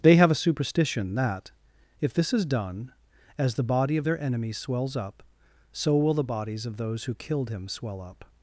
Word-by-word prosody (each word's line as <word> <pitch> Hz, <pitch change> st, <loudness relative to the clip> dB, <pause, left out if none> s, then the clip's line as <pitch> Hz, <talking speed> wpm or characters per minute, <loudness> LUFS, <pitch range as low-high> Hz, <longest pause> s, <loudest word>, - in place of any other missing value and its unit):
They 165 Hz, +1 st, +11 dB
have 175 Hz, -1 st, +9 dB
a -, -, +5 dB
superstition 140 Hz, -, 0 dB
that, 115 Hz, -7 st, -2 dB, 0.5 s
if 145 Hz, -, -1 dB
this 170 Hz, +6 st, +1 dB
is 220 Hz, -6 st, +3 dB
done, 115 Hz, -, -3 dB, 0.5 s
as 130 Hz, -6 st, +1 dB
the 135 Hz, -, 0 dB
body 130 Hz, +5 st, +2 dB
of 155 Hz, -, -2 dB
their 165 Hz, +2 st, 0 dB
enemy 120 Hz, -6 st, -2 dB
swells 130 Hz, +4 st, -3 dB
up 105 Hz, -6 st, -7 dB, 0.5 s
so 150 Hz, -, +1 dB
will 150 Hz, +2 st, +4 dB
the 150 Hz, -1 st, +1 dB
bodies 110 Hz, -2 st, -5 dB
of 110 Hz, -3 st, -7 dB
those 115 Hz, -1 st, -4 dB
who 125 Hz, -, -3 dB
killed 135 Hz, +1 st, -4 dB
him 100 Hz, -4 st, -7 dB
swell 100 Hz, -1 st, -7 dB
up. 90 Hz, 0 st, -16 dB
130 Hz, 200 wpm, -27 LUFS, 110-150 Hz, 0.5 s, They